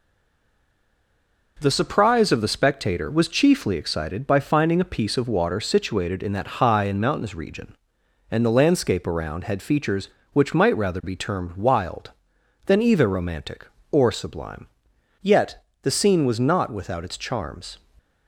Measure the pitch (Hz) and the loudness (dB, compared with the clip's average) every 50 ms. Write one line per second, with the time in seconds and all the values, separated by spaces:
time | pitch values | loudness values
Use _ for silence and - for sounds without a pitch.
0 | _ _ _ _ _ _ _ _ _ _ _ _ _ _ _ _ _ _ _ _ | _ _ _ _ _ _ _ _ _ _ _ _ _ _ _ _ _ _ _ _
1 | _ _ _ _ _ _ _ _ _ _ _ - 147 139 135 - 165 - - 208 | _ _ _ _ _ _ _ _ _ _ _ -2 0 0 2 0 -2 0 4 4
2 | 202 226 240 240 220 165 151 117 104 107 - - - 139 147 - - 107 90 - | 4 6 6 4 4 2 2 0 0 -4 -2 0 0 0 0 -2 -4 -4 -4 -4
3 | 78 76 147 160 170 - - - - 277 277 - - 107 92 76 - - - - | -4 -2 0 0 0 0 0 2 4 4 4 4 0 -2 -2 -2 -4 -4 -6 -4
4 | 76 80 90 107 139 - 139 143 139 - 160 151 156 165 165 175 180 - - - | -4 -4 -6 -6 0 2 2 2 2 2 2 2 2 2 2 0 0 -2 -2 -4
5 | 113 98 - 135 117 127 110 90 85 85 87 110 - - - 208 - - 117 101 | -2 -2 -2 -4 -2 -2 0 0 0 0 -2 -4 -2 0 0 0 0 0 -2 -2
6 | 87 85 92 92 - 101 101 - - - - - 135 120 110 104 101 101 98 98 | -2 -2 -4 -4 -4 -4 -4 -6 -6 -8 -2 0 2 4 4 2 2 0 -2 0
7 | 107 127 156 147 - 101 92 82 69 - - - - - - _ _ _ _ _ | 0 -2 -2 -4 -6 -8 -8 -10 -12 -12 -12 -14 -16 -16 -20 _ _ _ _ _
8 | _ _ _ _ _ _ 107 117 117 117 113 127 143 165 180 - - - 101 87 | _ _ _ _ _ _ -2 0 2 4 4 4 4 4 4 2 0 -2 -2 -2
9 | - 92 85 82 80 80 76 87 90 - 101 95 - - 147 147 - - 98 98 | -2 -4 -4 -4 -4 -6 -8 -8 -6 -6 -6 -8 -2 -2 -2 -2 0 -2 -4 -4
10 | - - _ _ _ _ _ 147 139 - - 160 190 240 226 - 104 92 85 - | -4 -10 _ _ _ _ _ 0 0 2 2 2 2 2 2 0 -2 -4 -4 -6
11 | - 98 95 - - - 101 92 90 85 85 92 101 127 131 110 92 82 - - | -6 -8 -8 -8 -6 -6 -4 -4 -6 -8 -8 -2 0 0 2 0 -2 -6 -10 -12
12 | - - _ _ _ _ _ _ _ _ _ _ _ - 196 208 233 233 226 165 | -16 -20 _ _ _ _ _ _ _ _ _ _ _ 2 2 4 4 4 4 4
13 | 127 101 95 92 87 87 85 76 - - - - - - _ _ _ _ - 147 | 4 2 2 -2 -2 -4 -6 -8 -10 -12 -14 -14 -18 -20 _ _ _ _ 4 4
14 | 127 110 - - - 82 - 80 62 52 52 - - _ _ _ _ _ _ _ | 4 4 2 -2 -10 -10 -10 -10 -12 -12 -12 -16 -18 _ _ _ _ _ _ _
15 | _ _ _ _ - 190 208 151 104 - - - _ _ _ _ _ 139 - - | _ _ _ _ 2 4 4 4 4 0 -6 -20 _ _ _ _ _ -4 -2 2
16 | - 202 190 170 143 123 117 113 123 139 175 185 123 - 120 98 87 - 92 85 | 2 4 4 4 2 2 2 2 2 2 2 0 0 -2 -6 -10 -8 -6 -8 -8
17 | 82 90 - - - - 131 110 85 69 53 - - - - - _ _ _ _ | -8 -10 -12 -12 -8 -6 -6 -6 -6 -8 -12 -14 -16 -18 -18 -20 _ _ _ _
18 | _ _ _ _ _ | _ _ _ _ _